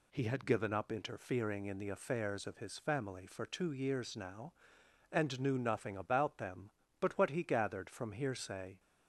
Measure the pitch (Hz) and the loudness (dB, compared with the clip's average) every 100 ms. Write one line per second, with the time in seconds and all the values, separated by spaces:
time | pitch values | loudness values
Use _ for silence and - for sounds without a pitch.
0 | _ - 113 135 - 113 101 107 - 110 | _ 0 2 0 4 4 4 0 0 -4
1 | - 101 - 123 107 101 101 98 101 92 | -4 -10 -2 0 2 0 -4 -4 -4 -6
2 | - 120 104 101 - - 101 - - 147 | -2 0 0 -2 -6 -8 -10 -6 -2 -2
3 | 101 92 95 - 110 - 180 135 135 135 | -2 -8 -12 -8 -6 -2 -2 0 0 0
4 | 113 113 92 98 147 _ - - - _ | -2 -6 -8 -8 -14 _ -20 -20 -20 _
5 | _ 170 156 127 135 131 117 107 - 95 | _ 2 2 2 2 4 2 2 -2 -6
6 | 95 127 147 - 98 92 101 _ _ _ | 4 4 4 0 -6 -6 -14 _ _ _
7 | 185 - 185 151 160 131 104 101 90 - | 0 4 4 4 4 4 4 0 -6 -6
8 | 113 101 139 123 - 95 95 101 _ _ | -6 -2 -2 -2 -6 -6 -8 -12 _ _